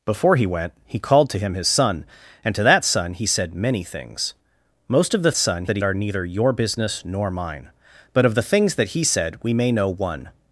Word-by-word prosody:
Before 115 - +3
he 120 - +2
went, 85 -1 -5
he - - -7
called 140 0 +4
to 100 - -4
him 100 -2 -4
his 90 -2 -2
son, - - +2 0.4
and - - -2
to - - -1
that - - +7
son 85 +1 +1
he 110 - -7
said 90 -4 0
many 105 +3 -2
things. - - -6 0.5
Most 180 - +2
of 220 -6 +1
the 165 - +5
son 90 0 +1
that 105 +2 -2
he - - -2
are 100 -1 +1
neither 100 -1 -4
your 105 +9 0
business 110 -2 -3
nor 100 +2 -4
mine. 80 -7 -9 0.4
But 125 -1 +4
of 115 -4 +2
the - - +2
things 200 -2 +2
that - - 0
he 165 - -3
said, 80 - +1
we 115 +1 -2
may 120 +1 +1
know 100 -4 +1
one. 90 -7 -6
100 Hz, 230 wpm, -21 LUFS, 90-125 Hz, 0.5 s, that